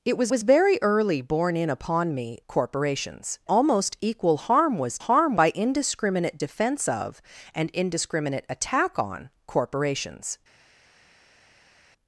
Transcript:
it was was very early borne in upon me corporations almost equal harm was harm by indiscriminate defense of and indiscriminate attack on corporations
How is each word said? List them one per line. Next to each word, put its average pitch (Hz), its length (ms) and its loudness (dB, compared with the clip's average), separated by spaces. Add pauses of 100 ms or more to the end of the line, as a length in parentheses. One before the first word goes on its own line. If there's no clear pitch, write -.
it 240 140 0
was 233 140 0
was 247 140 0
very 320 400 6
early 208 400 2
borne 165 340 0
in 165 140 0
upon 165 440 -2
me 120 240 -6 (100)
corporations 139 920 -4 (100)
almost 220 500 2
equal 190 380 0
harm 262 400 2
was 123 200 -4
harm 269 400 2
by 165 200 4
indiscriminate 196 840 -2
defense 233 500 -4
of 104 340 -6 (320)
and 160 180 -4
indiscriminate 165 800 -4
attack - 480 -2
on 101 320 -6 (180)
corporations 139 920 -4 (1700)